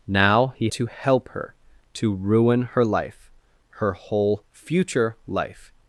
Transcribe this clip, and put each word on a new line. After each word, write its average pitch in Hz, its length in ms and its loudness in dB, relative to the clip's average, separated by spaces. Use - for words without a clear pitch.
Now 101 480 2
he 113 160 -2
to 120 140 -4
help 131 440 -2
her - 240 -12
to 110 200 -2
ruin 113 500 2
her 123 100 2
life, 95 340 -4
her 101 140 -2
whole 104 580 -2
future 139 640 -2
life. - 460 -8